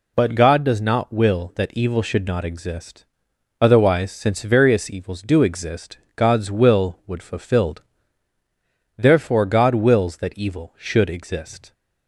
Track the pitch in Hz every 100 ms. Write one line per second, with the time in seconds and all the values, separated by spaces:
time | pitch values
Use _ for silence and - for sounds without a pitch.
0 | _ - 120 113 123 143 139 110 110 120
1 | - 110 110 90 87 - 98 117 120 117
2 | 104 110 95 90 87 85 85 82 - -
3 | _ _ _ _ _ _ 117 117 104 92
4 | 95 - 110 98 107 123 135 107 - 95
5 | 90 90 110 156 107 82 82 82 - -
6 | _ - 113 117 101 101 123 104 92 -
7 | - 87 - 87 - 123 85 78 _ _
8 | _ _ _ _ _ _ _ _ _ -
9 | 123 156 - 117 98 110 123 120 117 113
10 | 90 - 92 - 101 87 82 _ - 117
11 | 92 87 - 85 78 - - _ _ _